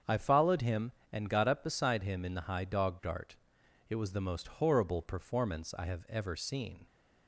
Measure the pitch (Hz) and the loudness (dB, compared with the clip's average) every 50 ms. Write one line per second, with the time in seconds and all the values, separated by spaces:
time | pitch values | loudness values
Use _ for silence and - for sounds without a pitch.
0 | _ - 110 104 - - 139 147 156 175 185 156 120 120 113 107 113 123 - _ | _ 2 0 0 4 4 6 6 6 6 4 2 2 2 2 0 -2 -4 -8 _
1 | - _ - 101 107 98 104 107 107 120 143 - - 160 - - 143 127 120 107 | -18 _ -6 -4 -2 2 2 4 4 4 2 0 -2 -6 -4 0 0 0 0 0
2 | 95 101 95 90 90 90 92 92 - - 95 90 95 95 104 101 95 95 87 87 | 0 -2 -2 -2 -2 -2 -4 -4 -4 -2 -4 -4 -2 -2 0 2 2 2 0 -2
3 | - 87 82 85 - - - _ _ _ _ _ _ _ _ _ _ _ 110 113 | -4 -4 -4 -4 -6 -12 -18 _ _ _ _ _ _ _ _ _ _ _ -2 -2
4 | 110 95 92 101 95 92 87 82 - - - - 151 160 151 123 101 80 87 85 | -2 -2 0 -2 0 0 -2 -4 -6 -12 -4 0 2 4 4 4 4 2 -2 -4
5 | - - - 87 - - - 123 123 104 82 80 82 - - - 90 87 92 85 | -4 -4 -8 -8 -6 -4 -2 -2 0 0 -2 -4 -6 -8 -8 -6 -4 -4 -4 -6
6 | - - - 110 101 92 85 - - - 135 139 120 - 87 82 85 _ _ _ | -8 -6 -6 -4 -4 -4 -4 -4 -6 -6 -4 -6 -6 -8 -10 -14 -20 _ _ _
7 | _ _ _ _ _ | _ _ _ _ _